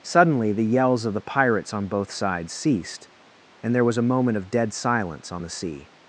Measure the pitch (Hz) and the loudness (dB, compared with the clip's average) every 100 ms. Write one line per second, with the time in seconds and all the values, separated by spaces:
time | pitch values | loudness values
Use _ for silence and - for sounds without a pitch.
0 | - 170 175 139 110 101 110 123 127 123 | 4 6 6 4 0 0 2 4 4 2
1 | 113 104 - 139 127 107 - 107 98 101 | 0 -4 -4 0 2 2 -2 -6 -4 -4
2 | 98 - 101 87 85 - 156 107 - - | -4 -4 -4 -4 -6 -4 0 0 -2 -16
3 | - - - - - - 117 123 120 117 | -20 -20 -20 -20 -20 -8 -2 2 2 2
4 | 120 127 127 107 95 120 113 - 123 117 | 0 2 2 0 -2 -2 -2 -2 0 0
5 | 92 73 - 87 85 - 90 71 71 - | -2 -8 -10 -10 -10 -8 -8 -8 -16 -20